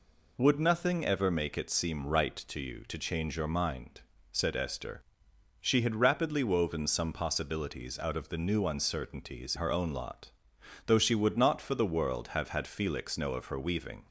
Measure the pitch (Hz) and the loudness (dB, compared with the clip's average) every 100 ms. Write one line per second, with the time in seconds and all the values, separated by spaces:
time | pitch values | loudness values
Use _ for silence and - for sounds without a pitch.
0 | _ _ _ - 131 143 160 170 180 175 | _ _ _ 4 4 6 2 2 2 2
1 | 82 95 95 82 73 - - - 87 76 | 2 2 2 2 0 -2 -2 -2 0 -2
2 | 69 78 71 - - 73 67 58 53 78 | 2 2 2 -2 -10 -8 -6 -10 -10 -8
3 | - 82 78 76 78 85 87 64 58 - | -4 -2 -2 -2 -2 0 0 -4 -12 -18
4 | - _ - - 87 64 65 - 55 55 | -20 _ -6 -2 0 -2 -4 -6 -10 -12
5 | - _ _ _ _ _ - 127 117 110 | -16 _ _ _ _ _ 0 2 2 4
6 | 127 156 160 147 120 90 85 78 73 - | 4 4 0 0 2 4 4 0 0 0
7 | 82 - 82 - 73 78 71 - 62 - | 0 -2 -2 -2 -2 -4 -4 -6 -10 -6
8 | 80 78 71 82 87 107 90 73 - 78 | -4 -4 -4 -2 0 2 0 0 -2 -2
9 | 65 71 - 62 65 - 82 82 85 67 | -6 -10 -10 -12 -6 -2 0 0 0 -2
10 | 60 - - _ _ _ - - - 110 | -6 -10 -18 _ _ _ -20 -14 2 4
11 | - 113 104 98 131 - - 127 104 80 | 6 4 4 6 4 2 -4 0 2 2
12 | 71 62 58 80 73 76 69 - 98 69 | 0 -2 -2 -4 -2 -4 -4 -2 -2 -2
13 | - - 71 64 - 69 73 85 60 52 | -4 -4 -2 -4 -4 -4 -2 -2 -4 -14
14 | - | -16